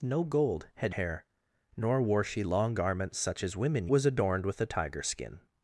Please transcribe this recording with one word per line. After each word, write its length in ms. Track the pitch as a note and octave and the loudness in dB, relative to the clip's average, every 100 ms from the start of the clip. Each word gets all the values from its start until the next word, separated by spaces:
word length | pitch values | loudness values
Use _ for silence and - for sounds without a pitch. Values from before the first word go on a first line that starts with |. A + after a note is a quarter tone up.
No 200 | B2+ D3 | 0 -2
gold 420 | E3+ D3 C#3+ D#2+ - - | 0 2 2 0 -6 -4
had 180 | G2+ | -4
hair, 340 | F2+ F2 D#2+ _ _ _ _ _ - | -2 -4 -4 _ _ _ _ _ -4
nor 240 | A2+ C3 | 0 2
wore 220 | A2+ G#2 | 4 2
she 220 | G2+ A2+ | 2 -2
long 320 | F#2+ F2+ A2+ | 2 2 2
garments 440 | A2 F2+ F#2 F#2+ - | 2 0 0 -2 -2
such 240 | - - | -4 -2
as 140 | F#2 F2 | -4 -2
women 320 | C3+ C#3+ F2 | 0 0 2
was 160 | C#3 C#3+ | 4 4
adorned 400 | B2 G2 F#2 F#2+ | 2 2 2 -2
with 120 | - | -2
a 60 | |
tiger 380 | A2+ - D#2 C#2+ | -4 -2 -2 -4
skin. 380 | - - A#1 - _ _ | -6 -6 -10 -12 _ _